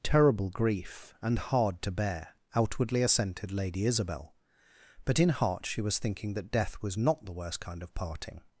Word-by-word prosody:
"Terrible 140 -11 +6
grief, 100 -3 -2
and 115 +1 +1
hard 105 -9 +1
to 100 - -2
bear," 90 -5 -4 0.2
outwardly 120 +2 +2
assented 105 -5 +3
Lady 95 0 -2
Isabel. 115 -3 -1 0.7
But 135 +4 +3
in 175 +1 +7
heart 90 - 0
she - - -2
was 105 -1 +1
thinking 105 -2 -4
that 100 0 -7
death 110 -5 -1
was 105 -2 -4
not 155 +4 +2
the 95 - -10
worst 85 -1 -6
kind 85 -1 -10
of 90 - -12
parting. 80 -3 -8
105 Hz, 175 wpm, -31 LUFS, 95-120 Hz, 0.7 s, in